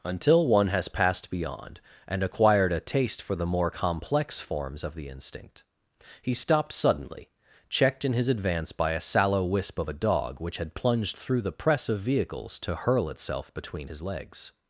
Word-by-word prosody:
Until 145 - +4
one 100 -1 +5
has 95 -2 +2
passed 90 -1 +1
beyond, 85 -3 -7 0.3
and 95 +1 -2
acquired 100 -1 +4
a 85 - 0
taste 130 +1 0
for 100 - -4
the 85 - -3
more 90 0 0
complex 140 - -1
forms 75 0 -6
of 75 +2 -7
the 75 -4 -10
instinct" 65 +1 -11 0.6
He 125 - -2
stopped 150 +4 +3
suddenly, - - +1 0.4
checked 130 +1 +2
in 130 - +1
his 125 +2 +1
advance 95 -9 -1
by 80 -1 -1
a 80 +2 -2
sallow 100 +3 +4
wisp 95 +2 -1
of 75 - -3
a 70 -1 -8
dog - - 0
which 85 +1 -6
had 80 -2 -7
plunged 115 -6 0
through 125 -2 -1
the 95 - -4
press 155 -4 +1
of 110 -2 0
vehicles 130 +7 -3
to - - -3
hurl - - +1
itself - - -3
between 70 -2 -9
his 80 +1 -9
legs. 95 +1 -8
95 Hz, 185 wpm, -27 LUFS, 85-120 Hz, 0.6 s, one